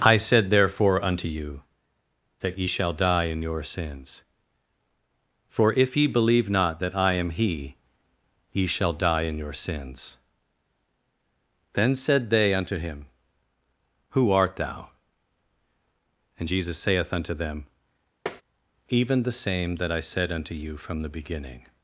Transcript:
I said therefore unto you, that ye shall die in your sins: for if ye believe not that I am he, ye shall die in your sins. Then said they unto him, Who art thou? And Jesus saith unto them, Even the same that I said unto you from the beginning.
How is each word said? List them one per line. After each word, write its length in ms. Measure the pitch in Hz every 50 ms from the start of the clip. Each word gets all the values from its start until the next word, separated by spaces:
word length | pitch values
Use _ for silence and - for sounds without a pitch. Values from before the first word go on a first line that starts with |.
| -
I 140 | 113 113
said 320 | 107 - - 127 113 104 95
therefore 540 | 107 101 98 95 - - 107 98 92 90 95
unto 220 | 92 90 85 -
you, 340 | 85 78 80 76 76 71 69 - _ _ _ _ _ _ _ _ _ _ _ _ _ _ _
that 180 | - 95 90
ye 80 | 95 92
shall 300 | 90 - - 95 85 82
die 320 | 80 95 90 90 87 85
in 160 | 82 80 80
your 200 | 80 82 80 80
sins: 600 | 78 - - 92 82 76 69 67 65 - - - _ _ _ _ _ _ _ _ _ _ _ _ _ _ _ _ _ _ _ _ _ _ _ _ _
for 280 | _ - - 110 110 113
if 200 | 127 127 131 -
ye 120 | 147 147
believe 420 | 143 110 123 113 113 120 120 107
not 320 | 101 101 98 90 85 80 78
that 160 | 92 90 92
I 180 | 98 95 95 92
am 180 | 90 87 85
he, 440 | 80 85 113 101 85 73 69 69 - _ _ _ _ _ _ _ _ _ _ _ _ _ _ _
ye 160 | _ 98 92
shall 280 | 90 - - 98 87 82
die 300 | 78 90 85 80 80 82
in 140 | 82 78
your 140 | 78 76 73
sins. 640 | 73 - - - 82 73 67 65 65 - - - - _ _ _ _ _ _ _ _ _ _ _ _ _ _ _ _ _ _ _ _ _ _ _ _ _ _ _ _ _ _ _ _
Then 220 | 101 107 127 135
said 340 | 127 - - 143 139 120 107
they 240 | 113 110 107 101 98
unto 240 | 95 92 - 101
him, 300 | 85 82 82 76 71 71 _ _ _ _ _ _ _ _ _ _ _ _ _ _ _ _ _ _ _ _ _
Who 200 | - 131 131 104
art 260 | 95 95 95 87 -
thou? 340 | - 82 67 60 - - - _ _ _ _ _ _ _ _ _ _ _ _ _ _ _ _ _ _ _ _ _ _ _ _ _ _ _ _ _
And 100 | - 87
Jesus 300 | 82 92 95 87 87 82
saith 380 | - - 104 95 90 87 - -
unto 180 | 85 80 -
them, 320 | 85 78 82 78 76 76 73 _ _ _ _ _ _ _ _ _ _ _ _ - - - _ _ _ _ _ _ _ _ _ _
Even 340 | 127 120 123 120 135 131 117
the 160 | 123 117 -
same 380 | - 101 92 90 87 87 87
that 140 | 82 90 82
I 80 | 82 82
said 320 | 78 - - 95 90 85
unto 220 | 85 80 78 - 82
you 240 | 78 76 78 78
from 240 | 76 - - 87 78
the 80 | 78 76
beginning. 600 | 76 82 73 - 85 76 71 65 62 60 - _ _ _